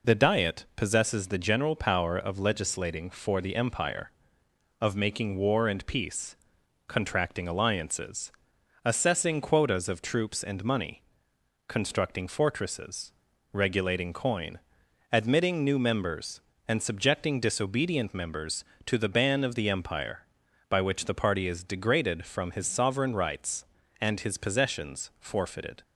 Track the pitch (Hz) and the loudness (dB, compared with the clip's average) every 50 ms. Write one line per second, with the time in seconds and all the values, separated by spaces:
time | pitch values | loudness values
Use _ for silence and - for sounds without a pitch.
0 | - 120 113 104 135 156 202 151 90 82 - - - - _ - 113 98 107 110 | 6 4 6 8 8 6 6 4 2 0 -2 -4 -14 -16 _ -4 0 4 4 4
1 | 110 - - 107 95 92 101 90 85 104 107 120 143 156 156 - - 113 113 92 | 4 4 0 -4 -2 -2 -4 -2 2 2 2 4 2 0 -2 0 2 2 4 4
2 | 85 85 87 95 - - 95 98 98 104 107 101 101 - - 95 90 85 78 80 | 2 2 0 -2 -2 -4 -4 0 0 0 2 0 -2 -4 -2 -2 -4 -4 -4 -6
3 | 80 92 - - - 107 98 95 90 95 - 117 120 123 - - 80 73 - - | -8 -10 -12 -6 -2 0 0 0 0 -2 -2 0 -2 -2 -2 -2 -4 -2 -4 -6
4 | - - _ _ _ _ _ _ _ _ _ _ _ _ _ _ 113 107 92 104 | -10 -12 _ _ _ _ _ _ _ _ _ _ _ _ _ _ -2 0 0 0
5 | 101 107 104 - 117 104 98 92 98 104 104 110 113 110 98 98 - - - 135 | 0 0 0 -2 -4 -4 -2 0 2 2 4 4 2 0 -2 -2 -6 -4 -4 -4
6 | 92 76 - - - - - _ _ _ _ _ _ _ _ _ _ - - 117 | -4 -4 -8 -10 -10 -10 -16 _ _ _ _ _ _ _ _ _ _ -2 -2 -2
7 | 104 - - 95 90 - - - 90 87 85 92 110 117 107 90 80 - - - | -2 2 0 0 0 0 -4 -6 -6 -4 0 2 2 2 2 0 -4 -6 -6 -8
8 | - - - - - - - _ _ _ _ _ _ _ _ _ _ 117 113 - | -8 -10 -10 -12 -12 -12 -16 _ _ _ _ _ _ _ _ _ _ 0 0 4
9 | - 175 175 - - 170 160 147 - - 156 156 151 127 98 92 87 - 92 82 | 2 2 2 4 2 0 0 0 2 4 4 4 6 4 2 0 0 -2 -4 -4
10 | - - - 120 110 107 - - - 101 101 98 101 120 135 123 82 - - - | -4 -2 0 0 -2 -2 -4 -6 -6 -6 -6 -4 -2 0 0 0 -2 -6 -10 -16
11 | _ _ _ _ _ _ _ _ _ _ _ _ _ - - 117 101 - - - | _ _ _ _ _ _ _ _ _ _ _ _ _ -4 -2 -2 -2 0 0 0
12 | 92 - - 98 92 92 - - 151 151 - - 101 - - - - - - - | 0 0 -2 -6 -6 -6 0 2 2 2 2 -2 -6 -6 -6 -10 -10 -12 -12 -12
13 | - - _ _ _ _ _ _ _ _ - 101 98 95 92 98 92 92 90 90 | -12 -14 _ _ _ _ _ _ _ _ 0 2 2 2 4 2 2 2 0 0
14 | 90 87 82 - - 131 113 90 80 85 - - _ _ _ _ _ _ _ _ | -2 -4 -6 -2 0 0 0 0 -4 -8 -10 -14 _ _ _ _ _ _ _ _
15 | _ _ - 113 107 117 135 160 175 180 180 160 143 139 143 135 120 117 113 107 | _ _ 2 2 4 6 4 4 4 4 2 2 2 2 2 2 2 2 2 2
16 | 90 87 78 73 - - - - _ _ _ _ _ - 113 110 - - 110 98 | 0 -2 -4 -6 -8 -12 -14 -14 _ _ _ _ _ -2 -2 0 0 -4 -4 2
17 | - 135 151 - - 156 143 123 113 110 - - 107 98 98 120 160 175 170 139 | 4 4 4 4 0 -2 0 2 0 0 0 0 -4 -2 0 -2 0 0 0 -2
18 | 113 - - 92 85 82 78 80 78 80 - - - _ - _ - - - 113 | -2 -4 -4 -6 -6 -6 -6 -6 -6 -6 -6 -8 -10 _ -20 _ -4 -2 0 0
19 | 110 101 92 120 127 139 139 139 135 127 120 120 107 104 98 95 87 - - 76 | 0 2 2 2 2 4 2 2 0 -2 -2 0 0 2 0 0 -2 -4 -4 -4
20 | 67 55 - - - _ _ _ _ _ _ _ _ _ 101 95 95 95 92 - | -4 -6 -8 -12 -16 _ _ _ _ _ _ _ _ _ 2 2 4 2 0 -2
21 | - - 92 - - 104 98 95 95 90 87 85 90 - 101 95 95 110 127 165 | -2 -4 -2 2 2 2 2 2 0 -2 -4 -6 -6 -8 -8 -2 0 2 2 2
22 | 135 98 82 82 87 - - - 92 87 - 104 90 - - - 123 131 131 135 | 2 0 -2 -4 -8 -8 -6 -4 -4 -4 -4 -4 -6 -4 0 0 0 0 2 0
23 | 135 131 117 101 87 78 73 - - - - - - _ _ _ _ _ _ _ | -2 0 0 0 0 0 -2 -6 -6 -8 -8 -8 -10 _ _ _ _ _ _ _
24 | 113 107 107 101 - 110 92 - - 107 98 123 139 - - - 78 69 67 - | 0 0 0 0 -2 -4 -6 -4 -4 -2 2 2 0 0 -2 -6 -8 -8 -10 -12
25 | - - _ _ - - - 104 90 - - - - - - - _ _ _ | -14 -14 _ _ -14 -4 -2 -2 -2 -2 -6 -10 -10 -10 -12 -14 _ _ _